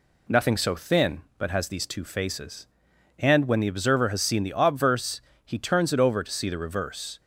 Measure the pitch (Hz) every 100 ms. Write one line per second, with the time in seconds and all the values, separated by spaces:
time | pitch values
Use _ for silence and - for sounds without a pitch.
0 | _ _ - 117 127 107 - 87 - 170
1 | 107 76 - _ 92 95 90 92 - -
2 | 87 101 95 - 71 - - _ _ _
3 | _ - 127 151 135 113 104 95 110 131
4 | 117 98 - 113 95 95 165 139 139 123
5 | - - _ _ - 117 - 180 170 139
6 | 127 104 90 - 101 87 82 98 80 -
7 | - -